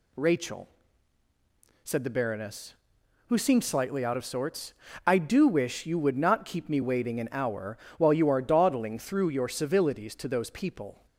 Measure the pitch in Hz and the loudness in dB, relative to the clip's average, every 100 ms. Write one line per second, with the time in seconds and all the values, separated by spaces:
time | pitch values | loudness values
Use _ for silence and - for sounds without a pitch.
0 | _ - 156 165 - 92 92 _ _ _ | _ 0 2 2 -2 -12 -14 _ _ _
1 | _ _ _ _ _ _ _ _ - 147 | _ _ _ _ _ _ _ _ -6 -4
2 | 127 120 117 107 104 - - _ _ _ | -2 -2 -2 -4 -8 -12 -18 _ _ _
3 | _ _ _ 233 - 254 - 143 127 139 | _ _ _ 0 4 2 2 -2 -2 -2
4 | 120 127 - 127 143 - - _ - - | -2 -4 -4 -4 -4 -8 -16 _ -20 -2
5 | - 190 147 254 302 160 123 - 160 170 | 2 2 4 4 6 4 0 -4 -4 0
6 | 143 131 170 220 202 180 - 147 127 127 | 2 2 2 2 -2 -8 -2 -2 0 -2
7 | 120 117 113 135 127 98 95 113 - - | -2 -4 -6 -4 -4 -4 -8 -12 -18 2
8 | 160 156 151 131 127 160 185 131 110 113 | 4 6 4 2 4 4 4 2 -6 -6
9 | - 196 180 135 123 - 147 196 160 117 | -6 -2 0 0 -4 -4 0 2 2 -2
10 | 107 - 139 123 113 - 185 - 101 - | -10 -10 -4 -2 -4 -6 -8 -8 -14 -16
11 | _ | _